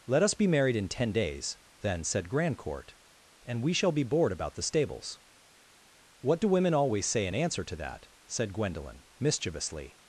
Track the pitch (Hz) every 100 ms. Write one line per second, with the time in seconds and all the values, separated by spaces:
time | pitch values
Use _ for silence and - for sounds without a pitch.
0 | - 139 202 - 202 151 135 113 95 -
1 | 117 101 85 69 - - - - 104 87
2 | 80 104 87 131 170 123 - 69 - -
3 | - - - - - 117 135 185 190 151
4 | 123 147 139 85 76 - - 156 117 64
5 | - - - - - - - - - -
6 | - - 127 165 214 185 180 151 139 104
7 | - 117 95 101 165 - - 80 69 -
8 | - - - - 110 95 104 80 69 57
9 | - - 139 - - 76 - 80 69 -